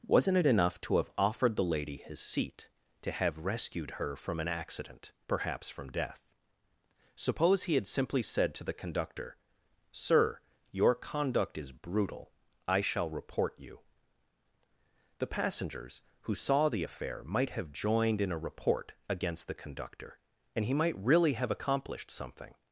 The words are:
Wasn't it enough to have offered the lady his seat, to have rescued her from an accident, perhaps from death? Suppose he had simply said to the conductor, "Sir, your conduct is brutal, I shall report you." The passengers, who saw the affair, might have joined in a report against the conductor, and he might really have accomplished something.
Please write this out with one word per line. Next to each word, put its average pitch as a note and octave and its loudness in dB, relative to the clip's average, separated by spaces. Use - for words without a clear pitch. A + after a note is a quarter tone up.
Wasn't F#3 6
it E3+ 4
enough F#2+ 4
to F#2+ 2
have D#2+ 2
offered A2 2
the G2 2
lady D2 -2
his - -10
seat, - -4
to F2+ -2
have D#2+ -2
rescued F2+ -4
her D2 -6
from E2+ -4
an D#2+ -2
accident, - -8
perhaps E2 -2
from C#2 -10
death? - -4
Suppose F3 2
he E3 0
had A#2+ 2
simply C3+ 0
said F2 2
to - -8
the E2 -4
conductor, D#2 -4
"Sir, A#2 4
your G#2+ 4
conduct B2 -2
is C#2 -8
brutal, F2+ -4
I F#2+ 4
shall F#2 -2
report D#2 -2
you." C2 -16
The B2+ -2
passengers, D#2 -4
who G#2 -2
saw C#3+ 2
the G2 -2
affair, B1 -6
might A2 0
have E2+ -6
joined A2 2
in F#2 0
a E2 -2
report D#2+ -2
against F2 -2
the - -6
conductor, - -12
and G#2+ 0
he B2+ 0
might D#3 0
really C#3+ 4
have A2+ -2
accomplished - -2
something. A1+ -10